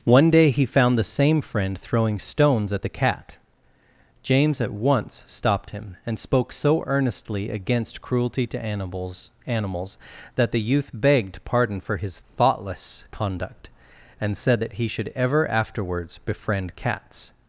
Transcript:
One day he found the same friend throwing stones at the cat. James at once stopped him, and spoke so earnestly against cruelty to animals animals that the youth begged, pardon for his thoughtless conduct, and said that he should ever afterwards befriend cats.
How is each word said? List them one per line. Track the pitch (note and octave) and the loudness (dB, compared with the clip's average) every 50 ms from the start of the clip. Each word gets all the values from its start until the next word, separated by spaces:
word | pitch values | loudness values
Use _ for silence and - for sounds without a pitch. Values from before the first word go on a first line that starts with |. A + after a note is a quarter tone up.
| _ | _
One | A#2 A#2+ C3 D#3 E3 | 8 6 8 8 8
day | D#3 D#3+ D#3+ D3+ | 8 8 6 6
he | B2 D3 C3+ | 4 2 0
found | - - C#3 B2+ B2 B2 | 2 4 4 4 6 4
the | A#2 G#2+ | 2 2
same | - - - C#3 D3 D#3 D#3 | 0 2 2 4 4 4 2
friend | - - - G#2+ F#2+ F#2+ G2 | 0 -2 -2 -2 0 0 -2
throwing | - - - - A#2 A2 A2 G#2+ | -6 -4 -2 0 2 2 2 0
stones | G2 - - - - D3 D3 C3 A2 G#2 F#2 G2+ | -2 -4 -4 2 2 4 4 4 2 0 -2 -2
at | F#2+ | -4
the | - - | -4 -6
cat. | - - C3+ B2 - - - - - _ _ _ _ _ _ _ _ _ _ _ _ _ _ _ _ _ _ | -4 0 0 0 0 -2 -10 -20 -20 _ _ _ _ _ _ _ _ _ _ _ _ _ _ _ _ _ _
James | - C3 C3+ D3 D3+ D3 - | 0 2 4 4 2 2 0
at | A#2+ G2+ - | -2 -4 -4
once | G2+ A2 C#3 C#3 A2+ - - - - - | -2 0 2 2 2 0 -4 -14 -18 -14
stopped | - - - - A#2 G#2 G2 - - | -12 -12 -2 0 0 0 0 -2 -8
him, | - G#2 G#2+ G#2 F2 - _ | -12 -10 -10 -12 -14 -10 _
and | A#2+ A2+ | -6 -6
spoke | G#2+ - - C#3 C3 B2 - | -6 -2 0 2 0 2 0
so | - - - D3 D#3 D#3+ - | -6 0 2 2 2 2 0
earnestly | - C#3 C#3 C3+ B2 - - - - G#2+ G2+ G2+ A2+ | -2 0 0 0 0 -2 -4 -6 -6 -4 -4 -4 -4
against | A2+ G#2 F#2 - B2 A#2+ A2+ - - - | -6 -6 -2 0 0 0 0 -4 -6 -8
cruelty | - - B2+ B2 B2 A#2+ - C3+ B2 | -6 -2 -2 0 0 0 -2 -4 -4
to | A2+ - B2 A#2 | -4 -4 -6 -4
animals | A2 G#2 G2+ F#2+ F2+ F#2 F#2 F#2 F#2 F#2 - - - _ _ _ | -4 -4 -4 -4 -6 -6 -6 -6 -6 -8 -12 -16 -18 _ _ _
animals | - A#2+ A2+ G#2+ G2 F#2 F2 F#2 G2 - - - - - - - - _ | -4 -2 -2 -2 -2 -4 -4 -6 -8 -10 -14 -16 -20 -20 -20 -20 -6 _
that | - A#2+ A2+ | 0 0 2
the | - A#2+ | 0 -2
youth | G#2 A2 C3 D3 C#3 - | 0 2 0 0 0 -4
begged, | - A2 A2 C#3 D3 B2+ G2+ F#2+ F#2 - _ | -6 0 4 4 4 4 2 -4 -12 -14 _
pardon | - - B2 B2 G#2+ G2+ G2 | -2 0 0 0 0 -2 -6
for | - - G#2+ | -4 -4 -4
his | E2+ G2+ G2 - - - _ _ | -4 -4 -6 -8 -10 -14 _ _
thoughtless | - A#2+ C3 B2 G#2+ G2+ G2 F#2 - - - - - - - | 2 2 2 2 0 -6 -10 -10 -8 -8 -10 -10 -12 -14 -18
conduct, | - - A2 G2+ F#2+ E2+ F#2 - - - - - - _ - - - - - - - _ | -8 -6 -4 -4 -4 -6 -8 -10 -10 -20 -20 -20 -20 _ -20 -20 -20 -20 -20 -20 -10 _
and | G#2+ G#2 G2+ | -4 -4 -4
said | - - C3 A#2+ G#2+ | -2 2 2 2 2
that | A2 A2 - | 0 -6 -4
he | F#2+ A#2 | -4 -4
should | G#2+ - - G#2 - - | -4 -2 -4 -6 -6 -2
ever | - B2+ B2+ C#3 D3+ D#3+ - | -2 -2 0 2 0 0 0
afterwards | A2 A2+ A2 - - - G2 F2+ F2+ F2 E2+ E2 - - _ | 0 -2 -2 -2 -4 -6 -4 -2 -4 -4 -4 -8 -14 -10 _
befriend | - G2+ - - - G#2 G2 F#2 F2 - | -6 -6 -4 -2 -2 -2 -2 -2 -6 -10
cats. | - - B2 G#2+ - _ _ - - - - _ _ _ | -6 -4 -4 -4 -4 _ _ -14 -14 -14 -14 _ _ _